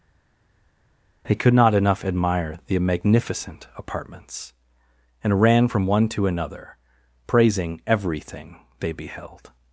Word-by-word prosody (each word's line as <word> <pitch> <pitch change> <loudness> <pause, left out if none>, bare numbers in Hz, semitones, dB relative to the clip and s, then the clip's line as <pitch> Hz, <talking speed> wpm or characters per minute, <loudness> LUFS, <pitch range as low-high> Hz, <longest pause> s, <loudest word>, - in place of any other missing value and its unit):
They - - +2
could 125 -1 +3
not 115 -3 +6
enough 100 -1 +2
admire 90 -3 -2
the 95 - 0
magnificent 90 +6 -1
apartments, 60 0 -11 0.7
and 100 -2 +1
ran 115 +2 +6
from 105 -6 -1
one 105 +3 +2
to 100 -3 -2
another 85 -5 -6 0.5
praising 100 -9 +2
everything 95 -9 -3 0.2
they 80 - -4
beheld. - - -14
100 Hz, 110 wpm, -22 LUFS, 90-110 Hz, 0.7 s, not